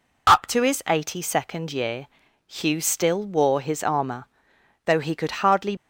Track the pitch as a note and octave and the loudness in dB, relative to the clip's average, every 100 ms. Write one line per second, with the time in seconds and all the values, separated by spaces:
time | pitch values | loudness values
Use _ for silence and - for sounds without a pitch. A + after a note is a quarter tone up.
0 | _ _ - - - A#3+ B3+ C#4 - D#3+ | _ _ 4 4 4 0 2 0 0 0
1 | D3+ F3+ F3 D#3+ - E3 D#3+ C#3 A#2 A#2+ | -2 -8 -2 -2 -4 -8 -6 -4 -4 -6
2 | C#3 _ _ _ _ - D#3+ D#3 - - | -12 _ _ _ _ -4 -2 0 -2 0
3 | E3+ F#3 G#3 E3+ C#3+ C#3 D3+ D3+ - D3 | 0 0 -2 2 4 2 -2 -4 -2 -2
4 | C3+ B2 - _ _ _ _ _ - D#3+ | -2 -8 -14 _ _ _ _ _ 0 0
5 | D3 D#3+ D#3 - G3 G3 G3+ G3+ | 0 -4 -4 0 4 4 0 -6